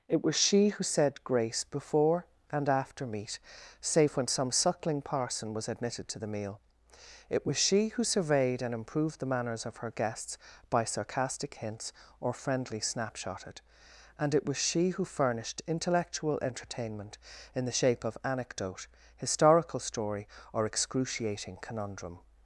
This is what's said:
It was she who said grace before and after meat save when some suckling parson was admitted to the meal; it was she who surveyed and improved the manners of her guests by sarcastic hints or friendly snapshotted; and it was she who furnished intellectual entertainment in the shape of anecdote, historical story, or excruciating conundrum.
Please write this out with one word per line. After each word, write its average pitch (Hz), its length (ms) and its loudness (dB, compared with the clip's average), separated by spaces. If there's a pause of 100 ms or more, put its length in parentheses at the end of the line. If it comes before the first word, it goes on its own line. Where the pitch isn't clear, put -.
It 165 160 2
was 156 120 2
she 208 340 6
who 202 140 -4
said 143 400 0
grace 117 400 0
before 156 640 2 (240)
and 147 180 0
after 135 380 0
meat 107 340 -8 (400)
save - 380 4
when 127 100 0
some 127 240 0
suckling 165 500 2
parson 120 520 -2
was 110 160 -4
admitted 120 400 -6
to - 100 -10
the 107 120 -6
meal; 104 280 -6 (720)
it - 160 0
was 147 100 0
she 214 340 4
who 233 140 -2
surveyed 139 600 2
and 120 100 -2
improved 151 460 -2
the 131 100 -4
manners 120 360 -2
of 117 120 -8
her 113 140 -6
guests - 480 -4 (300)
by 117 160 4
sarcastic - 680 -4
hints 110 400 -8 (260)
or 123 140 0
friendly 127 460 -2
snapshotted; - 840 -6 (560)
and 147 160 0
it 151 140 2
was 143 100 -2
she 175 320 2
who 180 160 -2
furnished 120 600 -2
intellectual 165 760 0
entertainment 110 800 -6 (340)
in 127 120 0
the 123 120 -2
shape 123 260 4
of 113 200 -4
anecdote, 120 640 -4 (280)
historical 156 640 6
story, 104 480 -4 (240)
or 110 140 2
excruciating 107 920 -2
conundrum. 98 640 -8 (260)